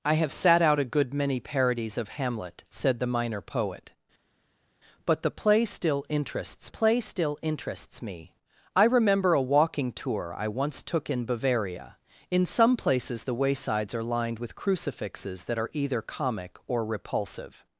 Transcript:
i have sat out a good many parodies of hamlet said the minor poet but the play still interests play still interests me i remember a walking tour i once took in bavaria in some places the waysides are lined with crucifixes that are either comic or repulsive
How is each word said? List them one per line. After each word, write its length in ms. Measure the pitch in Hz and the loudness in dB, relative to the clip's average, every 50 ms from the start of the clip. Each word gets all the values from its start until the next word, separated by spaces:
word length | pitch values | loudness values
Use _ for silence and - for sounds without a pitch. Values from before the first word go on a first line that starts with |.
| _ | _
i 120 | 156 160 | 2 2
have 180 | 156 165 143 - | 2 2 0 -2
sat 300 | - - 180 170 170 170 | 2 6 6 6 8 6
out 160 | 156 151 143 | 6 4 4
a 60 | 139 | 2
good 280 | 120 - 147 143 123 135 | 2 2 2 2 2 0
many 260 | 143 143 139 135 127 | 0 0 0 0 -2
parodies 560 | - - - 139 131 123 123 117 113 110 - | -4 -2 0 2 4 4 2 0 -2 -2 -2
of 220 | 123 110 - - | -4 -6 -4 -4
hamlet 460 | - 135 127 120 110 92 87 _ - - _ | -2 -2 0 0 -2 -6 -8 _ -16 -20 _
said 260 | - - - 139 123 | -12 0 0 0 2
the 80 | 117 127 | 2 0
minor 340 | 123 123 120 120 117 110 101 | 0 0 0 0 0 -2 -4
poet 540 | - - - 131 110 98 90 - _ - _ _ _ _ _ _ _ _ _ _ _ _ _ _ _ _ _ _ _ - _ _ _ | -6 -4 -2 0 0 0 -2 -8 _ -20 _ _ _ _ _ _ _ _ _ _ _ _ _ _ _ _ _ _ _ -20 _ _ _
but 180 | - 160 - - | 0 0 0 0
the 80 | 147 | -4
play 340 | - - - 208 208 220 233 | -4 0 2 4 4 4 2
still 400 | - - - - 165 143 143 143 - | 0 -4 -2 -2 0 0 0 -2 -2
interests 640 | 151 147 143 - - 104 90 - - _ - | -2 -2 -2 -2 -6 -6 -8 -8 -12 _ -16
play 320 | - - - 226 220 233 247 | -18 -4 2 2 4 4 2
still 380 | - - - - 165 147 147 - | -2 -4 -4 -2 -2 -2 -2 -2
interests 600 | - 160 156 139 - 120 98 - - _ - - | -2 -4 -4 -2 -4 -8 -8 -8 -12 _ -14 -10
me 320 | 123 107 92 82 82 - _ _ _ _ _ _ _ _ _ | -8 -8 -8 -8 -12 -16 _ _ _ _ _ _ _ _ _
i 80 | 175 208 | 4 4
remember 480 | 233 247 240 226 214 196 196 185 185 | 6 6 4 4 4 4 4 4 4
a 80 | 170 143 | 4 4
walking 540 | 131 127 139 147 160 160 - - 131 123 - | 2 4 4 4 4 4 0 -2 -2 -2 -4
tour 400 | - - 135 113 101 90 85 87 | -4 -4 -2 -2 -2 -2 -4 -6
i 100 | - 107 110 | -4 -4 -4
once 340 | 101 123 139 151 - - | -2 -2 -4 -4 -4 -10
took 260 | - - - 160 - - | -8 -4 -4 -4 -2 -2
in 160 | 135 123 120 | -4 -4 -2
bavaria 720 | 110 123 113 127 135 123 117 104 95 87 - 65 62 - _ _ _ _ - _ _ | -2 -4 0 0 2 2 2 0 -2 -6 -8 -10 -14 -18 _ _ _ _ -20 _ _
in 140 | 180 180 180 | 2 2 2
some 320 | - - - 226 240 254 | 2 4 4 4 4 4
places 480 | - - 180 135 127 - - 123 113 - | 2 2 2 2 2 0 -4 -8 -4 -4
the 100 | - 120 | -4 0
waysides 600 | 120 135 139 139 - - 135 110 107 107 104 - | 0 2 0 0 -2 -2 -2 -2 -2 -2 -2 -4
are 100 | 113 113 | -4 -2
lined 360 | 117 120 120 117 117 117 107 | -2 -2 0 0 -2 -4 -6
with 160 | 120 113 - | -8 -10 -10
crucifixes 920 | - - 202 190 - - 147 - - 110 98 - - - 101 92 90 - | -6 -2 -2 -2 -2 -2 -6 -6 -4 -8 -8 -8 -8 -8 -8 -8 -8 -6
that 120 | - 120 113 | -4 -2 -2
are 120 | 113 - | -4 -4
either 300 | - 156 143 131 131 113 | -2 -4 -2 0 -2 -4
comic 560 | - - - - 151 131 113 98 90 90 _ - _ - | -4 -6 -6 -4 -2 -2 -2 -4 -8 -10 _ -20 _ -4
or 160 | 127 120 113 | -2 -2 0
repulsive 800 | 107 110 101 _ - - 113 101 - - - 78 67 - - _ _ _ | -2 -4 -6 _ -4 -4 -4 -4 -4 -8 -12 -12 -12 -14 -20 _ _ _